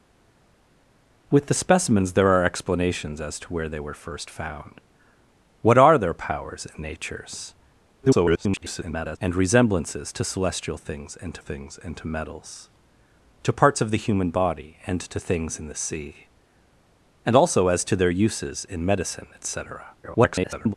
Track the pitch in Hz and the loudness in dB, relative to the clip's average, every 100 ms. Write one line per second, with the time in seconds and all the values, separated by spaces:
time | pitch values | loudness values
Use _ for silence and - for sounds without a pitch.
0 | _ _ _ _ _ _ _ _ _ _ | _ _ _ _ _ _ _ _ _ _
1 | _ _ _ 143 - - - 180 - 107 | _ _ _ 2 2 -4 2 2 4 2
2 | 92 90 98 92 90 - - 87 90 87 | 4 4 6 6 4 -2 -4 0 0 -2
3 | 80 76 76 - - 85 80 78 73 76 | -8 -8 -10 -12 -8 -6 -6 -8 -10 -12
4 | - - - - 80 73 - - _ _ | -12 -12 -14 -12 -10 -12 -16 -20 _ _
5 | _ _ _ _ _ _ 107 120 139 156 | _ _ _ _ _ _ 6 8 8 6
6 | 90 80 - 76 69 - - - 78 73 | 2 -4 -6 -6 -8 -14 -14 -12 -10 -10
7 | - 73 - - - _ _ _ _ _ | -10 -12 -14 -16 -16 _ _ _ _ _
8 | 135 117 85 85 104 95 - - 80 80 | 2 4 4 2 0 -4 -6 -10 -8 -8
9 | 78 80 98 87 92 120 120 92 71 - | -8 -4 -2 0 4 4 4 2 -2 -10
10 | - - 95 95 92 - - 73 - 73 | -12 -6 -6 -2 -2 -4 -8 -8 -10 -12
11 | 71 - 85 - - 71 69 - 85 80 | -12 -12 -12 -12 -12 -12 -12 -14 -14 -10
12 | 82 78 76 76 - - - _ _ _ | -8 -8 -8 -12 -18 -20 -20 _ _ _
13 | _ _ _ _ - - 143 139 113 107 | _ _ _ _ -4 4 4 4 0 0
14 | - 101 87 90 90 80 73 - - 90 | 0 0 0 2 0 -2 -12 -14 -6 -6
15 | - - - 87 80 - 76 - - 82 | -4 -10 -2 -2 -2 -8 -12 -10 -8 -8
16 | 71 - _ _ _ _ _ _ _ _ | -10 -16 _ _ _ _ _ _ _ _
17 | _ _ - 120 170 120 110 107 - 95 | _ _ 4 6 6 4 4 2 0 2
18 | 90 87 110 - 71 - - 87 87 98 | 2 4 2 0 -8 -10 -10 -4 -2 0
19 | 80 - - - - - - - - _ | -2 -8 -16 -14 -10 -10 -10 -14 -18 _
20 | - - 117 - 90 - 110 | -6 2 2 2 -4 -4 -4